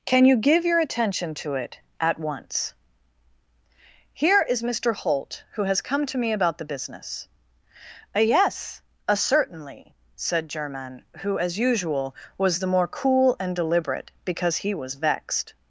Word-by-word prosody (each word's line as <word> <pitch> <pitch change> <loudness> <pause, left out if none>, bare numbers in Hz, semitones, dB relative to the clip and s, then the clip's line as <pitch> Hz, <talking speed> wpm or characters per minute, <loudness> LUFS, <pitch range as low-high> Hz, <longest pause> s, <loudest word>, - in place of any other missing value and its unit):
Can 255 0 +6
you 265 0 +8
give 300 +9 +4
your 340 -1 +4
attention 215 - -1
to 145 0 -5
it 130 -3 -5 0.2
at 165 0 +2
once? 155 -3 -4 1.4
Here 380 +8 +5
is 245 -1 0
Mister 235 -1 0
Holt, 140 -8 -3
who 210 - -2
has 195 -1 +1
come 285 +2 -1
to 265 - -4
me 235 -2 +1
about 175 -6 +1
the 155 -2 -9
business." 140 -3 -7 0.9
"A 215 - +5
yes 320 - +2 0.3
a 210 - +4
certainly," 180 - -1 0.2
said 165 -2 -1
Jermyn, 135 -4 -7
who, 200 +1 -2
as 175 +3 -2
usual, 165 - 0 0.2
was 190 -3 +2
the 185 0 -2
more 180 -1 +4
cool 260 +1 +3
and 180 -1 -3
deliberate 170 -1 -1
because 175 -2 0
he 205 +1 -2
was 130 -7 -6
vexed. 135 - -1
190 Hz, 155 wpm, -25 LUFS, 160-245 Hz, 1.4 s, you